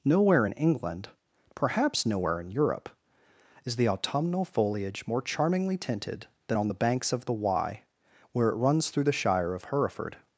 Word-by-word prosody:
Nowhere 170 - +6
in 100 - -1
England, 100 - -1 0.5
perhaps 260 - +1
nowhere 90 -6 0
in 90 +2 -11
Europe, - - 0 0.8
is 125 -1 -3
the 120 -2 +3
autumnal 165 - 0
foliage 105 - -2
more 120 +3 -1
charmingly 185 +8 0
tinted 120 - -6 0.2
than 115 - 0
on 105 0 +1
the 105 - -1
banks 120 +5 +1
of 125 0 -3
the 125 - -1
Wye, 105 -4 -1 0.5
where 115 -2 +3
it - - -2
runs 145 +6 +3
through 145 - 0
the 145 - +4
shire 90 -9 +1
of 90 - -9
Hereford. - - -2
120 Hz, 170 wpm, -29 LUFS, 100-150 Hz, 0.8 s, Nowhere